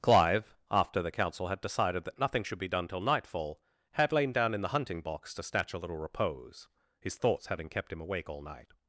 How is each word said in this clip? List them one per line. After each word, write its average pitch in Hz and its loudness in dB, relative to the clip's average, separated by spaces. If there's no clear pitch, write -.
Clive, 101 6
after 95 2
the 82 -2
council 90 -2
had 95 -4
decided 92 0
that - -10
nothing 131 0
should 98 -6
be 92 -6
done 90 -2
till 92 -6
nightfall, 92 -4
had 151 2
lain 143 2
down 117 2
in 101 -2
the 92 -2
hunting 110 -2
box 78 -8
to - -8
snatch - -2
a 92 -6
little 85 -6
repose, 78 -6
his - -8
thoughts - 0
having 80 -6
kept - -8
him 82 -8
awake 85 -6
all 73 -8
night. 71 -14